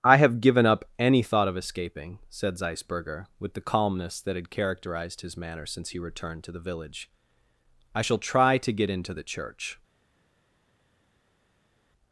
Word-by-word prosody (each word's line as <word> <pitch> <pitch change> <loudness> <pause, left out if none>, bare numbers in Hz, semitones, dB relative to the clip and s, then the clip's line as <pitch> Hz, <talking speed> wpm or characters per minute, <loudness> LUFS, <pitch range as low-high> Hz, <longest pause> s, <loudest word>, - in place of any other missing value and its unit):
"I 130 - +11
have 120 -5 +6
given 125 -2 +8
up 110 -1 +5
any 125 +1 +6
thought 105 -2 +3
of 95 - -2
escaping," 90 0 -7
said 95 -4 -4
Zeisberger, 85 -1 -6
with - - -8
the - - -8
calmness 100 -5 -1
that 95 - -4
had 85 -1 -8
characterized 90 -3 -4
his 90 -2 -11
manner 80 -3 -10
since - - -7
he 90 - -8
returned 80 -1 -9
to - - -12
the 90 - -11
village. 85 -4 -9 0.8
"I - - 0
shall - - +2
try 130 0 +5
to 130 - -1
get 105 -2 0
into 90 -3 -4
the - - -11
church." - - -7
95 Hz, 160 wpm, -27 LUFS, 85-110 Hz, 0.8 s, I